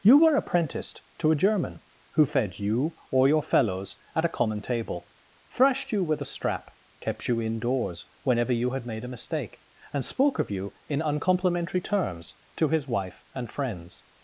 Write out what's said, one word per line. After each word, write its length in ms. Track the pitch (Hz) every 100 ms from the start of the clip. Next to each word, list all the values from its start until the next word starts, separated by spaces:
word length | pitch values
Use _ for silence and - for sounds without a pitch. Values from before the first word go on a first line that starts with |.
You 140 | 196 285
were 180 | 320
apprenticed 680 | 277 - 175 165 101 - - _ -
to 100 | 151
a 60 |
German, 460 | 151 196 208 107 82 _ _ _
who 120 | -
fed 320 | 143 135 104 -
you 380 | 101 113 156 - -
or 160 | 131 135
your 160 | 156
fellows 540 | - 156 113 92 104 - _
at 100 | 160
a 40 | 165
common 320 | - 113 107
table, 480 | - 120 113 87 - _ _ _ _
thrashed 420 | - 269 254 -
you 120 | 208
with 180 | 165 151
a 40 |
strap, 500 | 135 - 117 92 - _ _ _
kept 280 | - 107 -
you 120 | 117
indoors 680 | 110 113 120 131 101 85 - _
whenever 280 | 139 117 117
you 200 | 117 123
had 140 | 131
made 180 | 120 110
a 40 | 120
mistake, 540 | 123 - 160 113 - _ _ -
and 100 | 143
spoke 360 | - - 277 277
of 100 | 123
you 240 | 98 98 _ -
in 140 | 143
uncomplimentary 840 | 156 147 - 180 185 175 170 185
terms 540 | - 202 117 85 - - _ -
to 140 | 156
his 180 | 156 135
wife 360 | 110 92 - _
and 160 | 131 120
friends. 540 | - 131 92 85 - _ _